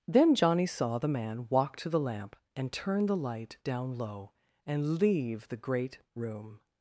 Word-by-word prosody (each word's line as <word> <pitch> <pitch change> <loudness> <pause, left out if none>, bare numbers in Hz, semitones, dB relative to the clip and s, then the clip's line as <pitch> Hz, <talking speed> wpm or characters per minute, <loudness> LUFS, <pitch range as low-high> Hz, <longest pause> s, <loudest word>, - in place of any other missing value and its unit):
Then 295 +4 +8
Johnny 170 -3 +5
saw 120 -9 -1
the 150 - -1
man 120 -4 -3
walk 135 +1 +3
to 170 - -5
the 165 0 +3
lamp 110 -8 -5 0.2
and 130 -1 -4
turn 200 +5 0
the 200 -1 +2
light 115 - -5
down 125 -1 -4
low, 105 -4 -8 0.3
and 145 +2 0
leave 130 - +2
the 125 - -7
great 130 +2 -3 0.2
room. 110 -2 -8
130 Hz, 175 wpm, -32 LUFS, 115-165 Hz, 0.3 s, Then